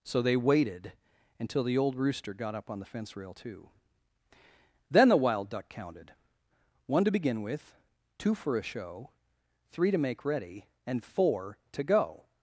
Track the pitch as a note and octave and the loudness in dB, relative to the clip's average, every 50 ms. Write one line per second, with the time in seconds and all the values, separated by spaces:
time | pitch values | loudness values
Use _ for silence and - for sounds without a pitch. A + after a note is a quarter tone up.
0 | _ - - B2+ A#2+ B2 B2 B2+ A#2+ C3+ C#3+ D3+ C#3+ G#2 F2+ F2+ F#2 G#2+ - _ | _ -2 -2 0 2 4 2 4 4 4 4 4 4 0 -4 -10 -14 -16 -18 _
1 | _ _ _ _ _ _ _ _ A2+ G#2+ - C#3+ A#2+ B2 B2 C3 C#3 C#3 C3 B2+ | _ _ _ _ _ _ _ _ -10 -4 -2 -2 0 2 2 2 2 0 0 0
2 | C3+ C#3 C3 - - G#2+ G2 G2 A2+ G#2+ G#2+ G#2+ - - G#2+ G2+ F#2+ - - A#2 | -2 -2 -2 -2 -8 -10 -10 -8 -8 -6 -6 -8 -8 -8 -10 -10 -10 -8 -10 -10
3 | G#2+ - - G2+ F#2+ F#2+ F2 - - A#2 G2+ F2+ F2 - _ _ _ _ _ _ | -10 -10 -10 -12 -12 -12 -14 -14 -14 -14 -14 -14 -18 -20 _ _ _ _ _ _
4 | _ _ _ _ _ _ - _ _ - _ _ _ _ _ _ _ _ C#3 F#3+ | _ _ _ _ _ _ -20 _ _ -20 _ _ _ _ _ _ _ _ 6 8
5 | C4 B3 G#3+ D3 C3 B2 A2 G2+ G2+ G2+ A2+ G2+ - _ - A#2 G2 F2 E2 E2 | 8 8 6 6 4 2 0 0 -4 -6 -8 -10 -10 _ -14 -12 -12 -12 -14 -16
6 | D#2+ D#2 - _ _ _ _ _ _ _ _ _ _ _ _ _ _ - C3 E3 | -20 -20 -20 _ _ _ _ _ _ _ _ _ _ _ _ _ _ 0 2 2
7 | G3 G#3+ F#3+ G#3 D#3+ C#3 A#2 A2 G#2 G#2 C3+ D#3 - - _ _ _ _ _ _ | 2 2 0 0 0 0 -2 -2 -4 -6 -8 -10 -10 -20 _ _ _ _ _ _
8 | _ _ _ - - G#3 A3 - - D3+ B2 A2 F#2 - - A#2+ F#2+ F2 E2+ F#2+ | _ _ _ -2 -2 -2 -2 0 -2 -2 -2 -2 -4 -6 -10 -10 -10 -10 -12 -14
9 | B2+ - _ _ _ _ _ _ _ _ _ _ _ _ - - F3 G3+ F#3+ E3+ | -16 -18 _ _ _ _ _ _ _ _ _ _ _ _ -2 0 2 2 2 2
10 | C#3+ C3 A#2+ - - C#3 D3+ C3+ F#2+ F2 F2+ G2+ - _ _ _ _ B2+ B2+ A#2+ | 0 -2 -2 -4 -4 -4 -4 -4 -6 -10 -14 -16 -18 _ _ _ _ -4 -4 -4
11 | - - - - F#3+ E3 A#2 F#2 F#2 G2 A2 _ _ _ - - C#3+ C#3+ G3 G#3+ | -4 -4 2 2 4 4 4 0 -4 -10 -14 _ _ _ -8 -6 0 2 2 2
12 | - D#2+ D#2+ - _ _ _ _ | 2 0 -6 -18 _ _ _ _